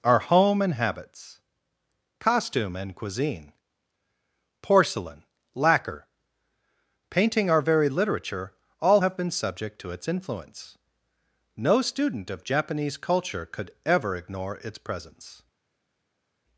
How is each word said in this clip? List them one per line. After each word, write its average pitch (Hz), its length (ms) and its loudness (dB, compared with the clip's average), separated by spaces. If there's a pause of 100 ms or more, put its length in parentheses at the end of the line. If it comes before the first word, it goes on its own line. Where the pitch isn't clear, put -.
Our 120 140 6
home 196 460 4
and 185 100 0
habits, - 680 -6 (760)
costume 127 580 0
and 95 200 -8
cuisine, 101 580 -6 (1080)
porcelain, 98 640 2 (280)
lacquer, 131 540 0 (1040)
painting 202 400 2
our 160 100 4
very 156 260 2
literature 131 680 -4 (240)
all 190 220 6
have 185 180 0
been 180 160 -4
subject 104 480 -6
to 92 100 -8
its 87 180 -8
influence. 135 720 -8 (760)
No 175 260 4
student 202 480 -4
of 92 140 -8
Japanese 147 520 -2
culture 175 480 -2
could - 280 -10 (160)
ever 120 280 0
ignore 95 420 -8
its 110 200 -12
presence. - 640 -12 (1160)